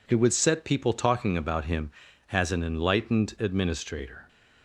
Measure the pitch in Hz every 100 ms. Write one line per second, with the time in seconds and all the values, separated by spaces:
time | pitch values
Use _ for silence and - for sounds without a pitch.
0 | - 120 120 - - 160 - 139 123 107
1 | 120 123 104 87 80 80 76 82 76 -
2 | - _ _ 95 90 90 82 80 87 101
3 | 113 113 104 - 104 95 90 82 - 76
4 | 69 - - _ _ _